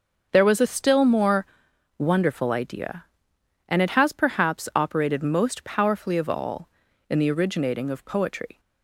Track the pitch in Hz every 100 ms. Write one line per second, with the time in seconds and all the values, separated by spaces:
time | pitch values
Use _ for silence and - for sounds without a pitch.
0 | _ _ _ 190 202 214 247 - 277 269
1 | 269 233 202 196 - _ _ _ _ _
2 | 143 185 170 - 123 120 123 - - 175
3 | - _ _ _ _ _ _ 202 185 -
4 | 294 - 285 - 165 160 - 151 151 160
5 | 151 139 147 165 247 - - - 208 208
6 | - 170 156 - 67 - 175 _ _ _
7 | _ 151 147 151 190 175 135 117 135 135
8 | - 202 190 - - - _ _